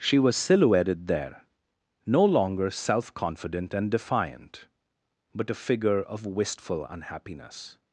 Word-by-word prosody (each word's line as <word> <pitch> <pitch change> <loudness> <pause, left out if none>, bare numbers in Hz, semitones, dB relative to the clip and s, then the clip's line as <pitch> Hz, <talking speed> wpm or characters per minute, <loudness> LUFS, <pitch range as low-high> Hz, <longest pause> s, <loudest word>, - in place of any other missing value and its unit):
She 140 - +4
was 130 -3 +5
silhouetted 95 - +4
there, 70 -5 -4 0.6
no 150 - +5
longer 95 - +3
self - - -2
confident 85 +3 -6
and 105 +1 -2
defiant 115 -1 -3 0.7
but - - -4
a - - -4
figure 110 -5 0
of 105 +2 -10
wistful 100 +1 -4
unhappiness. - - -14
100 Hz, 120 wpm, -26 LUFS, 90-115 Hz, 0.7 s, was